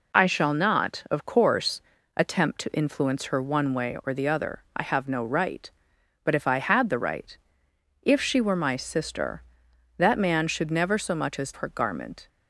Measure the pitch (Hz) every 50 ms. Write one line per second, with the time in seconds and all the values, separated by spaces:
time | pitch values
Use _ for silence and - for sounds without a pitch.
0 | _ _ - 190 190 180 - - 165 147 147 147 180 220 196 135 90 - - -
1 | - - - 151 - - - 240 220 151 113 95 - - - - _ _ _ _
2 | _ _ _ - 175 - - 185 165 147 - - - - - 160 151 147 - -
3 | 143 135 131 - - - - 135 131 139 147 147 143 135 131 127 123 120 123 -
4 | _ - 131 139 135 143 156 156 - - - - _ _ _ - - - 156 135
5 | 131 135 131 123 117 113 131 160 185 - - - - - _ _ _ _ _ _
6 | _ _ _ _ _ 160 147 143 - 135 127 135 - - 196 240 269 202 135 120
7 | 113 80 80 65 - - - _ _ _ _ _ _ _ _ _ _ _ _ _
8 | _ - 277 277 - - - 262 226 202 190 180 156 139 127 127 - - - 165
9 | 151 - - - 71 60 52 - - - _ _ _ _ _ _ _ _ _ -
10 | 165 202 247 - 196 180 165 160 160 160 - - 165 151 160 165 175 180 208 208
11 | - - 180 156 139 143 - - 139 - - - - - _ - 123 104 87 69
12 | 58 57 - - - _ _ _ _